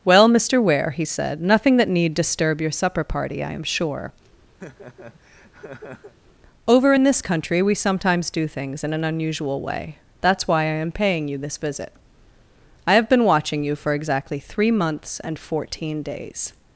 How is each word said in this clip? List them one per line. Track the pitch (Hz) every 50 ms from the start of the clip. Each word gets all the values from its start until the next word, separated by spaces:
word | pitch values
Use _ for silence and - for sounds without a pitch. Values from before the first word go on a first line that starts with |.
| _
"Well, | 185 180 196 220
Mister | 233 233 226 - - - 254
Ware," | 226 185 147 139 - 156
he | 131 170 165
said, | - - - 139 135 143 156
"nothing | 170 185 220 214 - 277 254
that | 247 220
need | - 185 170 170 165 151
disturb | 175 160 - - - 165 156 156 147
your | 156 156
supper | 151 - 196 185 - 170 151
party, | - - 143 139 131 131 - 143
I | 143
am | 147 143 156
sure. | - - - 175 151 135 135 - - _ _ _ _ _ _ _ _ _ _ 185 147 127 _ - 123 - - - 117 - _ _ _ _ - - - _ - - - 135 - - - 131 - - 403 _ _ _ _ _ _ - - _ _ _
Over | - 233 262 247 277
in | 277 269
this | 262 277 262 -
country | - - 180 160 - - 170 175
we | 190 202 208
sometimes | - - 202 190 180 - 190 175 175 170 -
do | - 165 160
things | 151 - 135 139 135 135 - -
in | 151
an | 156 156
unusual | 160 156 160 160 160 160 156 - 156 139 139 139
way. | - - - - - 160 147 _ _ _ _ _
That's | - 180 190 190 -
why | - 170 156
I | 156 156 156
am | 156 160 170
paying | - - 214 196 180 160 151
you | 143 143
this | 139 139 147 -
visit. | - - 151 139 - 90 - _ _ _ _ _ _ - _ _ _ _ _ _ _ _ _ _ _ _
I | 165 190
have | 233 226 -
been | 262 247 233
watching | 202 160 151 147 - 156 147 147
you | 143 147
for | - - 151
exactly | 147 147 156 156 139 135 - - 143 139
three | - - - - 208 226
months | 233 214 175 160 156 147 - - - - -
and | 160 160 -
fourteen | - - 160 151 - - - - 160 156 151 151
days." | 147 143 139 - 120 - - - - - - _ _ _ _